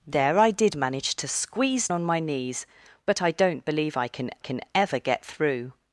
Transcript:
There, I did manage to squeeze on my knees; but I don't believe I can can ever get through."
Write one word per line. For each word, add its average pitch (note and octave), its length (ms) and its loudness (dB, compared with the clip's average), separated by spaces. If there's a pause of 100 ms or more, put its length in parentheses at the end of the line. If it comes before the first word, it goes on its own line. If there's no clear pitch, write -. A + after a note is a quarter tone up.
There, D3 320 2
I A3 120 6
did G#3 240 2
manage C3+ 400 -2
to - 120 -6
squeeze C4 640 -2
on F3 120 0
my E3+ 160 0
knees; C3 460 -4 (400)
but G3+ 160 0
I E3+ 100 2
don't F3 340 2
believe D3+ 320 -2
I B2 100 0
can B2 300 -6
can - 240 -6 (140)
ever F#3+ 240 2
get - 260 -2
through." C3 480 -2 (200)